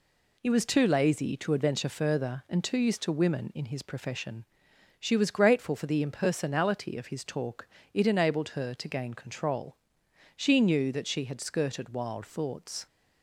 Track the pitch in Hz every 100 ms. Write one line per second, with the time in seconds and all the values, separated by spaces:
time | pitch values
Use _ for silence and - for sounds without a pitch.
0 | _ _ _ _ 247 240 - 277 240 143
1 | 147 143 135 139 - 143 147 135 139 -
2 | 151 151 127 131 - 180 - 254 240 -
3 | - 151 175 135 123 - 127 135 - 131
4 | 139 123 - 113 - _ _ _ _ _
5 | - 226 208 - 208 240 - 143 143 151
6 | 147 - - - 147 143 190 208 - -
7 | - 135 - 143 120 - - - _ 196
8 | 208 196 165 156 151 - 123 123 156 139
9 | 123 117 123 - 151 127 120 _ _ _
10 | _ _ - - - 269 208 151 135 135
11 | - - 127 131 - 160 143 - 113 120
12 | 117 107 104 - 147 123 - - - _
13 | _ _